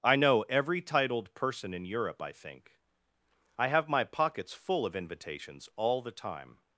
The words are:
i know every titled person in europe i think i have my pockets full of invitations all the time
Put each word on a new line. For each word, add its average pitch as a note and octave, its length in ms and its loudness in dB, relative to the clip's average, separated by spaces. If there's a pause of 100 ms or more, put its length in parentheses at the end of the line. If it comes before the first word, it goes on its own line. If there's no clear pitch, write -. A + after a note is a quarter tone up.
i B2+ 120 8
know C#3 340 6
every C#3 320 0
titled B2+ 540 0
person A#2+ 400 -4
in F2+ 100 -6
europe G2 380 -4
i D2 80 -8
think - 480 -18 (800)
i B2 80 2
have D3+ 200 2
my C#3 160 2
pockets - 480 -2
full F3+ 320 -2
of F#2 120 -4
invitations D#2 800 -10
all A#2+ 260 0
the A#2 100 -10
time C#2 480 -12 (180)